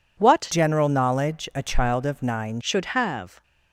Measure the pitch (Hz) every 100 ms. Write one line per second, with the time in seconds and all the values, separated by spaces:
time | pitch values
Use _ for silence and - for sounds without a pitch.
0 | _ _ 214 330 - 170 156 156 147 139
1 | 127 131 147 156 - 139 - - 123 123
2 | 139 143 123 113 110 113 - 202 175 254
3 | 226 123 92 - _ _ _